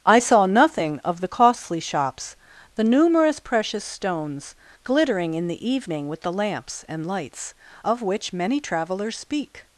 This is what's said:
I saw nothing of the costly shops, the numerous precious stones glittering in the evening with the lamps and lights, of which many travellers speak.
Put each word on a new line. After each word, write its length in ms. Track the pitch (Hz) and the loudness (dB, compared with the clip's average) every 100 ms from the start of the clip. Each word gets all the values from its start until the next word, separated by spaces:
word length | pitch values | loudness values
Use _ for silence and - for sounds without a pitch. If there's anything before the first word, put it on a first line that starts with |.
I 120 | - 226 | 8 6
saw 300 | - 226 190 | 8 6 6
nothing 520 | 208 311 - 160 151 | 6 4 2 -4 -2
of 160 | 170 175 | -4 -4
the 60 | 180 | -6
costly 520 | - 240 240 - 170 | 4 4 4 -6 -6
shops, 560 | - 160 135 - - - _ - - | -2 -2 -2 -4 -16 -18 _ -20 -12
the 80 | - | 0
numerous 560 | 220 254 339 330 311 285 | 4 4 4 4 2 0
precious 440 | - 233 214 208 | -2 -2 0 -6
stones 720 | - - 196 170 151 139 - - - - | -8 -6 -4 -2 -4 -8 -12 -20 -20 -18
glittering 520 | - 269 233 190 170 | -6 -2 0 -2 -2
in 120 | 160 175 | -4 -4
the 200 | 165 220 | -4 -4
evening 400 | 262 220 151 143 | -4 -4 -8 -6
with 140 | 160 | -6
the 120 | 175 | -6
lamps 500 | 180 208 143 - - - | -4 -4 -6 -10 -16 -12
and 180 | 156 | -8
lights, 480 | 160 196 139 - - - - - | -6 -6 -8 -14 -16 -18 -20 -8
of 180 | 180 240 | -4 -2
which 300 | 202 208 - | -2 -4 -6
many 300 | 180 185 285 | -4 -2 -2
travellers 560 | - 165 165 190 214 - | -2 -4 -4 -6 -6 -10
speak. 480 | - 294 - - _ | -6 -6 -6 -16 _